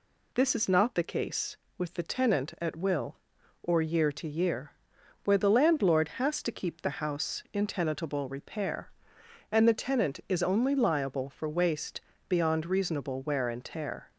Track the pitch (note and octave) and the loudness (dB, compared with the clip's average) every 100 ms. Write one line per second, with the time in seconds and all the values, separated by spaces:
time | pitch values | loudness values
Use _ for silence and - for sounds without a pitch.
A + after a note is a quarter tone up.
0 | _ _ _ - C4 A3+ - F#3 A3+ - | _ _ _ 0 0 0 2 2 4 0
1 | E3 D3 - - - - _ - F3 - | -2 -2 -4 -4 -8 -12 _ -6 -4 -4
2 | E3+ - B3+ D#3 C#3 - E3+ E3 F#3+ E3 | -6 0 2 2 0 -4 -6 -2 0 0
3 | B2 - _ _ _ _ - E3+ D#3+ E3 | -2 -10 _ _ _ _ 0 0 2 2
4 | D3+ - D#3+ D3+ F3+ B2 D3 _ _ _ | 2 0 -6 -2 0 -2 -6 _ _ _
5 | - _ - G3 G3+ A3+ D#4 D#4 F#3 D#3 | -20 _ 2 4 6 6 4 4 4 4
6 | D#3 - C4+ - - - F3 - - - | 2 -2 -2 -2 -6 -2 -6 -4 -6 -4
7 | D3+ C#3+ - - - G3+ G3+ - D#3+ D3+ | -4 -4 -6 -8 -6 -4 -2 0 -2 -2
8 | D#3 C#3+ C3+ C3+ - - F#3+ - - _ | -4 -4 -4 -8 -8 -4 -4 -4 -10 _
9 | _ - - - _ A3 A3+ A3+ - C4+ | _ -20 -20 -20 _ 4 4 2 -2 0
10 | D#3 - _ F3 F3 G3+ C4 C#4 G3+ D3+ | 0 -2 _ -2 0 0 2 2 2 0
11 | C3+ C3+ C3+ - D#3 D#3 F3 D#3 - - | -2 -4 -6 -6 -4 0 0 0 -6 -14
12 | _ _ _ F3 E3 D#3+ E3 F#3+ F#3 D3+ | _ _ _ 0 2 0 0 -2 0 -2
13 | C3+ C3 C#3 C#3+ B2 A#2+ - E3 C#3+ - | -2 -4 -2 0 0 -4 -8 -6 -6 -8
14 | - | -12